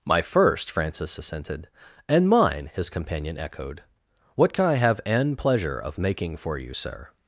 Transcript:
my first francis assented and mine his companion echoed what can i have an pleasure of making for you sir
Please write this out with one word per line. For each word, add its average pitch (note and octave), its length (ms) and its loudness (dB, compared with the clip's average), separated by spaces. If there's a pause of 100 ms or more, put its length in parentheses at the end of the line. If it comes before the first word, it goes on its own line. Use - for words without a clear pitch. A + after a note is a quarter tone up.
my E2 160 4
first - 480 2
francis D#2 480 -4
assented D#2 500 -8 (420)
and F3 180 6
mine F3 460 2
his - 160 -2
companion D#2+ 480 -4
echoed D2 460 -10 (520)
what F3 180 4
can F#3+ 120 2
i D#3+ 100 2
have A#2+ 300 4
an C3 300 2
pleasure G2 420 0
of A1+ 200 -8
making F2+ 400 -2
for D2+ 200 -6
you B1+ 160 -10
sir - 380 -10 (180)